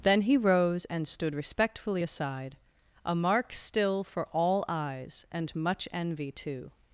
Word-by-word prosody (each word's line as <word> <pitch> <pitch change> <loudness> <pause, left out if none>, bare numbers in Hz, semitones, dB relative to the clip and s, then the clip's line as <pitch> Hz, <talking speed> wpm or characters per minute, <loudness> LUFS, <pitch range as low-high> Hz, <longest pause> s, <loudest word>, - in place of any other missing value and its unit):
Then 195 +1 +7
he 265 +7 +6
rose 180 -6 +4
and 165 -2 -3
stood 155 +1 -2
respectfully 200 +4 0
aside, 135 -5 -4 0.5
a 170 - 0
mark 195 +8 +2
still 195 -2 +2
for 180 -3 -5
all 180 +5 +3
eyes 145 -6 -5
and 165 -2 -5
much 175 +4 -1
envy, 165 -5 -4
too. 135 -3 -8
170 Hz, 145 wpm, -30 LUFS, 150-195 Hz, 0.5 s, Then